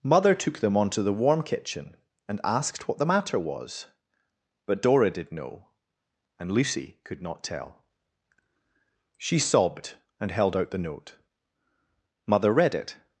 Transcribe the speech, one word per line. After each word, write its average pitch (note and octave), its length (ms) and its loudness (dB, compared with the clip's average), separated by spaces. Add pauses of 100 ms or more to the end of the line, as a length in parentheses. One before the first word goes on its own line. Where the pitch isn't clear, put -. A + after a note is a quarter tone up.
Mother F#3 300 6
took - 260 -2
them G2+ 160 2
onto G#2 280 2
the G2+ 100 2
warm C#3+ 300 2
kitchen - 520 -8 (320)
and G#2 160 -6
asked - 440 -2
what - 100 -4
the D3 80 0
matter F#3 320 0
was, C#2 500 -6 (800)
but G2+ 160 0
Dora B2 300 4
did E2+ 200 -8
know, D#2 360 -12 (720)
and F2 120 -6
Lucy A#2 520 -2
could - 180 -12
not E2 220 -8
tell. C2+ 400 -10 (1300)
She - 200 -2
sobbed - 580 2 (240)
and G2 120 -4
held G2 240 0
out F#2 160 -2
the F#2 80 -4
note. D#2+ 380 -10 (1080)
Mother G#2 260 4
read C#3 220 4
it. - 240 -8 (220)